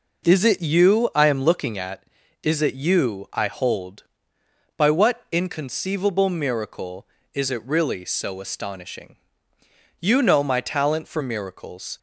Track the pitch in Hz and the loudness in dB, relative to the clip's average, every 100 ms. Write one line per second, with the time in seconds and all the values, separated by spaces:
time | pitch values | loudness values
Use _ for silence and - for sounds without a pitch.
0 | _ _ 170 185 220 202 160 165 180 220 | _ _ 4 4 4 2 2 4 6 4
1 | 240 147 151 139 135 175 131 101 92 98 | 0 4 4 4 2 0 -2 -6 -8 -10
2 | _ _ _ _ 156 151 147 127 147 185 | _ _ _ _ -4 0 -2 -2 0 2
3 | 127 98 98 - 104 - 127 107 92 101 | 0 -4 -8 -4 -4 -2 -2 -2 -6 -14
4 | _ _ _ _ _ _ _ - 151 156 | _ _ _ _ _ _ _ 0 2 4
5 | 220 247 _ 170 180 - 135 - 190 196 | 2 2 _ -4 -4 -6 -8 -8 -6 -2
6 | 202 180 196 170 139 117 107 - 92 92 | 0 2 0 0 -2 -2 -6 -8 -8 -10
7 | _ _ _ 139 135 123 110 160 151 98 | _ _ _ -6 -4 -4 -2 0 0 -4
8 | 90 - 104 95 98 - 101 95 87 - | -6 -6 -6 -8 -10 -8 -8 -8 -12 -14
9 | 90 - _ _ _ _ _ _ _ _ | -16 -20 _ _ _ _ _ _ _ _
10 | 180 254 233 151 143 127 - 147 143 156 | 0 2 4 4 2 -2 -2 -2 0 0
11 | - 160 131 110 98 - 87 90 - - | -4 -6 -4 -4 -6 -10 -14 -14 -14 -14